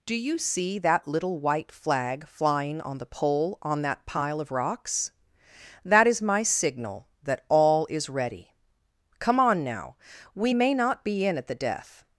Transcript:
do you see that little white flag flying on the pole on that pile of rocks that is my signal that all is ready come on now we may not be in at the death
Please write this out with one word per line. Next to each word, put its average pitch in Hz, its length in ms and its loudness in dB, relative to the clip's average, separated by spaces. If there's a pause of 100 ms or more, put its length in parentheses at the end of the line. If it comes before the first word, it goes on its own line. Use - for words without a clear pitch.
do 226 100 -4
you 262 220 -2
see 190 420 -4
that 170 280 2
little 165 300 -2
white 147 340 -2
flag 135 560 -4
flying 147 540 -2
on 135 160 -8
the 135 80 -10
pole 151 560 -2
on 147 220 -2
that 143 220 -4
pile 151 340 -4
of 143 120 -8
rocks 131 600 -4 (720)
that 214 220 6
is 233 140 2
my 208 220 0
signal 120 640 -2 (160)
that 135 260 -4
all 156 400 6
is 147 200 -6
ready 123 440 -6 (680)
come 247 200 2
on 220 240 4
now 117 340 -8 (360)
we 233 200 0
may 254 220 2
not 254 300 -2
be 196 220 -2
in 180 100 0
at 131 120 -6
the 131 60 -4
death - 520 -6 (120)